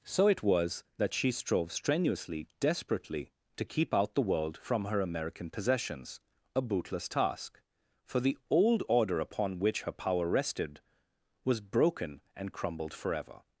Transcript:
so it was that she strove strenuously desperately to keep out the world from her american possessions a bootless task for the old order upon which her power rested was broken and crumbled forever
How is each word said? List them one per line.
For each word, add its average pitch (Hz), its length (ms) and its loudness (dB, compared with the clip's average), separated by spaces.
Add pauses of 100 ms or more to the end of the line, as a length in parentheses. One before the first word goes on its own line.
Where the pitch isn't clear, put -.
so - 240 4
it 202 160 2
was 87 400 4 (140)
that 104 160 0
she - 180 0
strove 90 400 0
strenuously 104 760 -2 (120)
desperately 98 720 -2 (260)
to 113 80 -2
keep - 280 0
out 104 220 2
the 143 60 4
world 80 360 0
from 107 280 -2
her 104 160 0
american 85 480 -4
possessions 95 720 -4 (360)
a 131 60 2
bootless 98 460 -2
task - 540 -4 (440)
for - 140 -2
the 131 180 0 (120)
old 202 400 4
order 107 300 4
upon 95 400 -2
which 104 240 0
her - 80 -2
power 90 360 0
rested 87 540 -2 (640)
was 120 160 0
broken 104 600 0 (140)
and 98 160 -6
crumbled 80 420 -4
forever - 480 -4 (180)